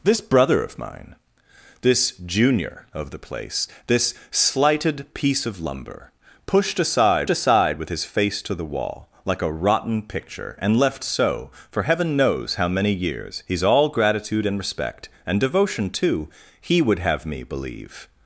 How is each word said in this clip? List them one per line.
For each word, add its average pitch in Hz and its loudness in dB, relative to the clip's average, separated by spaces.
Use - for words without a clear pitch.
This 220 4
brother 127 4
of - -10
mine! - -12
This 120 2
junior 98 0
of 76 -8
the - -12
place, - -8
this - 0
slighted 147 0
piece - 0
of 101 -6
lumber, 65 -10
pushed 196 0
aside 101 2
aside 101 2
with 80 -8
his 85 -4
face 104 -2
to 98 -4
the 82 -6
wall, 67 -8
like 95 -2
a 82 0
rotten 104 0
picture, - -10
and 110 2
left 135 0
so, 67 -2
for 104 -2
Heaven 160 0
knows 95 0
how 90 0
many 98 2
years 69 -4
he's 90 -2
all 135 4
gratitude 107 0
and 101 0
respect, - -8
and 98 0
devotion 135 0
too, 98 -2
he 175 2
would 104 2
have 82 0
me 69 -6
believe!" 62 -10